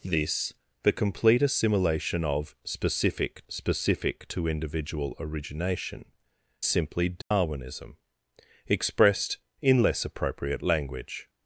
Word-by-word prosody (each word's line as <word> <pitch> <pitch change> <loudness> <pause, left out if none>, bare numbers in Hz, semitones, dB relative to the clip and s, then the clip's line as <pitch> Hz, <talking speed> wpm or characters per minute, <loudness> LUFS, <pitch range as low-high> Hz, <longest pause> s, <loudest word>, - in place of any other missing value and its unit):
This, 80 -4 0 0.3
the - - +5
complete 110 +5 +3
assimilation 95 - +2
of 75 +1 -2
specific - - -1
specific - - -1
to 85 -2 -3
individual 75 -2 -3
origination, 80 +3 -4 0.6
simply 85 +2 +2
Darwinism, 85 -8 -3 0.7
expressed 100 -1 +4 0.2
in 130 -3 +6
less - - +2
appropriate 70 0 -3
language. 75 -7 -2
80 Hz, 90 wpm, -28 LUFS, 75-95 Hz, 0.7 s, in